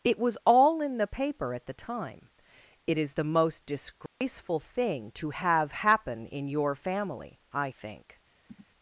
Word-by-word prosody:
It 235 -2 +3
was 240 +1 +1
all 275 +7 +8
in 280 -4 -2
the 210 -2 +1
paper 270 - -4
at 125 - -9
the 130 - -8
time. 235 - -9 0.6
It 165 -1 +1
is 150 -2 -1
the 160 - -1
most 160 +1 +2
disgraceful 165 - -3
thing 155 - -3
to 155 -2 -4
have 160 -2 +2
happen 210 - +3
in 140 +3 -7
your 145 0 0
family, 185 +7 -6
I 140 -1 -2
think. 105 -4 -15
160 Hz, 155 wpm, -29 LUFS, 140-230 Hz, 0.6 s, all